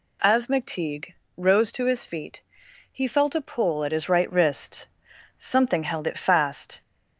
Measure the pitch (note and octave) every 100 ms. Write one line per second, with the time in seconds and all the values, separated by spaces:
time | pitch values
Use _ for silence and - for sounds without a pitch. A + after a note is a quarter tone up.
0 | _ _ G3+ A#3 A#3 C4+ - - D#3+ D3
1 | - _ _ - F3+ G3+ A3 - B3 B3
2 | - E3 D3 - _ _ - - _ -
3 | C4 C#4+ C#4+ D#4+ - - G3 D3+ D3 D#3
4 | D#3 F3 F3+ F3+ D#3 C3+ - - - _
5 | _ - - _ - C4 B3+ E3 D#3 D#3+
6 | D#3 - - E3+ C#3+ C#3+ - - _ _
7 | _